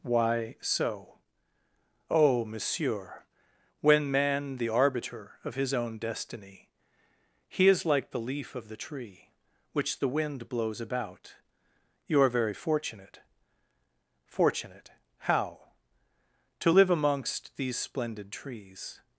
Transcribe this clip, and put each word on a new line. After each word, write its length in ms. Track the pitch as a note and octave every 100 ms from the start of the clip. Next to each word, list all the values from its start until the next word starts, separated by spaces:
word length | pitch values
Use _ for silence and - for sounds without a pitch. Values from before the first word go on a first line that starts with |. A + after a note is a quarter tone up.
"Why 520 | A#2+ A#2+ A#2 A#2 A2+ -
so?" 580 | - - C3 G#2 F#2+ - _ _ _ _ _ _ _ _ _
"Oh! 340 | D#3+ D3 B2
monsieur, 800 | A2 A2 - - C#3+ G#2+ F#2+ - _ _ _ _ _ _
when 280 | D3 D3+ C#3+
man 480 | C#3 C#3+ C#3+ C#3+ C3
the 120 | A#2
arbiter 640 | A2 C#3 B2+ - A#2 G2+ -
of 120 | D3
his 180 | B2+ C3+
own 260 | B2 A#2+ A2
destiny? 720 | A2+ A2 - A2+ G2 G2 _ _ _ _ _ _ _ _ _
He 200 | - F#3
is 180 | F#3
like 260 | E3 C#3+ C3
the 80 | B2
leaf 360 | A#2 C#3+ B2+
of 120 | B2+ A2
the 100 | G#2+
tree, 520 | - C#3+ A2+ F#2 _ _ _ _ _
which 260 | D3 - -
the 80 | C3+
wind 420 | D3 D3+ C#3 A2+
blows 320 | A#2+ A2 G#2+
about. 540 | A2 B2+ G2+ F2+ - - _ _ _ _ _ _ _
You 140 | D3
are 80 | C3+
very 240 | A#2+ A2
fortunate." 680 | G2 - D3+ - G#2 F#2+ - _ _ _ _ _ _ _ _ _ _ _
"Fortunate; 640 | - D#3+ - G#2 F#2 - _ _ _
how?" 540 | - D3+ F#2+ E2+ - _ _ _ _ _ _ _ _ _
"To 100 | E3+
live 200 | F3+ F#3
amongst 680 | E3 D3 C#3 B2 - - -
these 200 | C3 A#2+
splendid 540 | - - A#2 G#2+ G2+
trees." 720 | - C#3 A#2 F#2+ F#2+ - - _